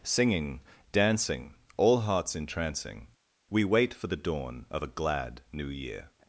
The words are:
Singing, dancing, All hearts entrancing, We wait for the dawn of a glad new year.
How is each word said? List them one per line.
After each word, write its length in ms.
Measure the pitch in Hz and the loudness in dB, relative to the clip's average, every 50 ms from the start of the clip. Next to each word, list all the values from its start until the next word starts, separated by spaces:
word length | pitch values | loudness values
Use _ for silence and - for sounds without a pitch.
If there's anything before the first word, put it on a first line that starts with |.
| - | -4
Singing, 580 | - - - 123 120 104 82 76 71 65 65 - - - - _ _ | -2 2 4 4 4 4 2 0 -2 -6 -10 -14 -20 -20 -20 _ _
dancing, 600 | - 101 101 107 110 110 - - 78 64 - 64 - _ _ _ - | 4 4 4 6 4 2 0 -2 -4 -6 -6 -14 -18 _ _ _ 0
All 240 | - 95 113 127 120 | 4 6 6 6 4
hearts 340 | 110 107 98 90 85 - - | 2 0 0 0 0 -2 -6
entrancing, 720 | 82 76 71 - 85 82 80 78 - - - 50 55 - - - _ _ _ _ _ _ _ | -6 -6 -6 -4 -4 -4 -4 -4 -6 -10 -10 -14 -16 -18 -20 -20 _ _ _ _ _ _ _
We 120 | 101 110 104 | 2 2 4
wait 300 | 92 104 113 127 123 - | 4 4 4 4 2 0
for 140 | - - | -8 -4
the 80 | 90 92 | -4 -4
dawn 500 | 76 - 87 80 73 65 62 62 62 60 _ | -2 -2 -2 -2 -2 -4 -6 -10 -12 -12 _
of 120 | - 78 | -6 -6
a 60 | 73 67 | -6 -6
glad 540 | - - 80 78 76 71 64 60 60 62 - _ | -6 -4 -2 0 0 -2 -4 -6 -10 -14 -16 _
new 160 | - 73 71 69 | -8 -8 -6 -6
year. 420 | 69 69 65 60 52 50 - - _ _ _ | -6 -8 -8 -8 -10 -10 -12 -16 _ _ _